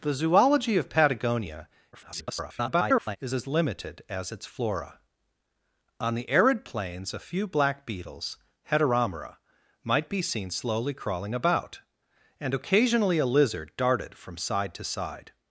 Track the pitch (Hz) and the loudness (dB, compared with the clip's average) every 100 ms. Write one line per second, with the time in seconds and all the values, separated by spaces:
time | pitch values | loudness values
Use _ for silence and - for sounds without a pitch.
0 | 147 135 160 180 262 285 - 202 - 160 | -2 0 4 6 6 4 2 0 2 4
1 | 147 123 120 120 90 78 78 _ _ - | 4 4 0 0 -2 -8 -14 _ _ -20
2 | - - - - 73 - 120 - 107 107 | -14 -12 -10 -8 -8 -4 0 2 2 2
3 | - 101 127 127 135 156 156 95 80 76 | 0 -6 -2 -4 0 0 0 -2 -8 -12
4 | - 95 92 104 - - 113 92 73 - | -6 -6 -6 -10 -12 -4 -2 -2 -6 -16
5 | _ _ _ _ _ _ _ _ _ _ | _ _ _ _ _ _ _ _ _ _
6 | 117 117 117 139 233 233 - 113 92 90 | -2 -2 2 4 4 2 -4 -6 -6 -6
7 | 92 - - 180 202 151 139 139 - 95 | -8 -10 -6 -4 -2 2 0 0 -8 -8
8 | 82 73 - - _ _ - 151 147 120 | -8 -10 -12 -12 _ _ -2 2 4 2
9 | 117 82 62 - _ _ _ _ 117 127 | 0 -4 -12 -16 _ _ _ _ 0 0
10 | 156 196 - 113 92 - 120 110 127 139 | 0 -4 -4 -4 -6 -6 -2 -2 -2 -4
11 | 110 90 101 123 170 151 - - _ _ | -4 -4 -4 -2 0 0 -4 -18 _ _
12 | _ _ _ _ 143 131 - 196 240 226 | _ _ _ _ -4 -4 2 2 4 2
13 | 202 165 127 135 131 85 78 - 127 127 | 4 2 4 4 4 2 -10 0 2 2
14 | - - - 87 - 104 98 - 92 - | -2 -12 -14 -10 -4 -2 -2 -6 -8 -6
15 | 85 73 - _ _ | -6 -8 -16 _ _